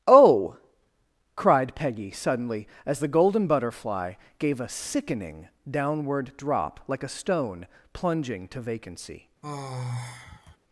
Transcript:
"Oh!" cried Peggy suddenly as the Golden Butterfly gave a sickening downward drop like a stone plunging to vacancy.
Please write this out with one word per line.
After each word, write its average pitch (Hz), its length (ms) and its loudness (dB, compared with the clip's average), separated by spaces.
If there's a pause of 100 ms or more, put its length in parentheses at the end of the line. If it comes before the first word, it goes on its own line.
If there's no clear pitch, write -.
"Oh!" 196 500 10 (760)
cried 135 400 4
Peggy 110 340 -6
suddenly 120 580 -4 (200)
as 139 120 -4
the 151 80 -2
Golden 185 380 4
Butterfly 113 680 -2 (260)
gave 143 200 -2
a 120 100 -8
sickening 95 760 -8 (220)
downward 143 680 -4
drop 127 500 -4
like 135 160 -4
a 131 60 -8
stone 113 580 -4 (260)
plunging 127 560 -4
to 131 120 -10
vacancy. 113 680 -10 (1400)